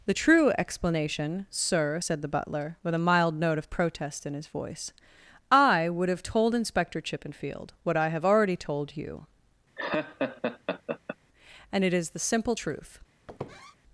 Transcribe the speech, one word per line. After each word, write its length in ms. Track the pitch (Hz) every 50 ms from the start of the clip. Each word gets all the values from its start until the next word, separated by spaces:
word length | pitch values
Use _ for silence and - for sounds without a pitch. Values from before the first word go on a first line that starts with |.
| _
"The 80 | -
true 400 | 190 - - 302 320 330 302 247 -
explanation, 880 | - 180 - - - - 175 165 160 151 151 - - 147 151 170 190 196 _
sir," 480 | - - - - 190 165 151 147 151 170
said 220 | 175 - 170 147
the 80 | 151 147
butler, 480 | 147 143 - - - 147 143 156 165 _ -
with 100 | 170 165
a 60 | 165
mild 360 | 170 175 175 175 170 170 156
note 220 | 156 170 165 156
of 140 | 151 151 _
protest 560 | - - 175 165 - - 147 147 - - -
in 80 | 147 143
his 120 | 143 156
voice. 440 | - - - - - 165 - - - _ _ _ _ _ _ - - - _ _ _
"I 380 | - 277 285 262 196 165 165 175
would 200 | 175 170 185 180
have 140 | 180 170 -
told 320 | - - 220 220 233 226
Inspector 460 | 240 220 - - 190 170 - - 165
Chippenfield 720 | - - - 143 - 151 147 - - 139 - - - - _ _ _
what 140 | 170 165
I 120 | 160 156 160
have 160 | 165 160 156
already 320 | 190 208 220 214 190 180
told 380 | - - - 147 143 147 147 -
you. 320 | 151 135 - 73 - 156 _ _ _ _ _ _ _ _ _ _ - - - - 156 151 - - _ 135 - - - - - - - _ - - - _ - - - _ - - _ _ _ _ _ _ - - - - _
And 120 | - 196 190
it 100 | 185 170
is 180 | 180 165 -
the 80 | - 170
simple 360 | - - 233 226 226 247
truth." 460 | 226 - - 165 143 - - - - - - _ _ _ _ - - _ - - - - 1077 1077 1077 _ _ _